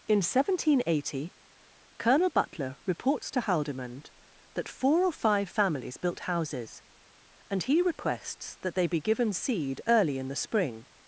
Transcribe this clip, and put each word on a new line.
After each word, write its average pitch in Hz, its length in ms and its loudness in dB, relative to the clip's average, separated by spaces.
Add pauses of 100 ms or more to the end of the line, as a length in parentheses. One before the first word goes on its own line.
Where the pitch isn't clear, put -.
In 214 120 4
seventeen 285 680 2
eighty 151 480 -2 (640)
Colonel 311 320 4
Butler - 540 -2
reports - 460 0
to 254 100 0
Haldimand 139 680 -4 (420)
that - 140 -4
four 311 360 2
or 359 80 2
five 202 380 0
families 147 480 -2
built - 220 -2
houses, 151 640 -4 (680)
and 196 140 -2
he 302 180 2
requests - 840 -4
that 175 120 -4
they 175 140 2
be 160 120 0
given 214 320 0
seed 151 540 -2
early 180 320 2
in 131 80 -4
the 139 80 -6
spring. 135 540 -2 (180)